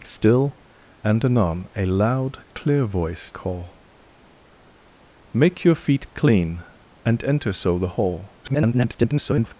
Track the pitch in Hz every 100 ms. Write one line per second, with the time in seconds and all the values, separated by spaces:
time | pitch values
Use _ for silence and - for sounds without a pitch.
0 | - - 147 123 139 - - - - -
1 | 107 110 127 123 87 85 95 - 92 95
2 | 110 131 131 - - - 151 143 117 95
3 | 82 85 - - 95 90 87 - _ _
4 | - _ - _ _ - - _ - _
5 | - _ - 113 165 175 175 160 - 139
6 | - - 151 104 82 85 - - _ -
7 | 117 117 - 143 107 92 95 90 90 104
8 | 98 87 98 - - 143 113 120 120 -
9 | 120 147 - 143 117